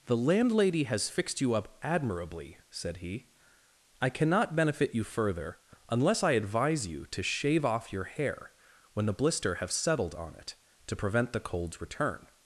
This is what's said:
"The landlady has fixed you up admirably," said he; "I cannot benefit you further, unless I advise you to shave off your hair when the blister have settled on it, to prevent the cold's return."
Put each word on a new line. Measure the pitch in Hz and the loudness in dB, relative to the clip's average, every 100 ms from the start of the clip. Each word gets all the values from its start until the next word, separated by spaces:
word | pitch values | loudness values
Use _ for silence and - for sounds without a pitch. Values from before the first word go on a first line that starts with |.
"The | - 117 | 0 2
landlady | 127 196 247 220 196 170 | 4 4 4 4 4 4
has | 127 107 - | 0 0 0
fixed | - - - | -2 -4 0
you | 131 | 2
up | 110 - - | 0 -2 -10
admirably," | 147 170 127 87 85 82 71 - _ | -2 0 0 -2 -6 -10 -12 -16 _
said | - 85 87 | -8 -6 -6
he; | 87 107 - _ - _ _ _ _ _ | -8 -8 -10 _ -20 _ _ _ _ _
"I | 131 | -2
cannot | - 160 190 277 | 2 2 4 2
benefit | 160 156 143 131 | 2 2 2 0
you | 113 | 0
further, | 104 - 107 87 78 - _ - - | -2 0 0 0 -6 -12 _ -20 -2
unless | 117 151 226 | 2 4 4
I | 180 | 4
advise | 117 101 113 143 160 98 | 2 2 0 2 0 -2
you | 73 - | -8 -8
to | - | -6
shave | 90 - 143 160 | -4 0 2 2
off | 135 113 - | 2 -2 -4
your | 98 | -6
hair | 92 - 131 - - _ - - _ | -6 -4 -4 -4 -12 _ -20 -20 _
when | - | 0
the | 107 | 0
blister | 101 143 - - | 2 2 2 -2
have | - 90 | -2 -2
settled | - - 151 87 | 0 0 0 -2
on | 87 82 | -4 -10
it, | - - - _ _ - | -12 -16 -16 _ _ -10
to | |
prevent | 101 101 117 127 | -4 0 0 0
the | 110 | -4
cold's | - 87 85 - | -4 -4 -4 -8
return." | - - 143 80 - _ | -12 -4 -4 -4 -14 _